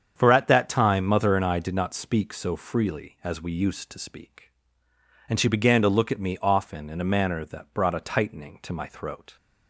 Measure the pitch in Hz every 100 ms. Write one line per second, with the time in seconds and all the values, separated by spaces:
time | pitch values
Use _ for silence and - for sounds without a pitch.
0 | _ _ 123 131 - 127 - - 110 98
1 | 95 104 107 95 92 87 87 95 90 -
2 | - 117 98 - - 85 - 120 104 76
3 | 87 _ 87 78 85 85 98 - - -
4 | - - - - _ _ _ _ _ _
5 | _ _ - 113 120 107 120 120 104 101
6 | 113 - 95 90 98 98 - 76 76 80
7 | 90 101 95 82 78 - - - 92 85
8 | - 135 139 80 73 - - 82 71 -
9 | 80 - - - _ _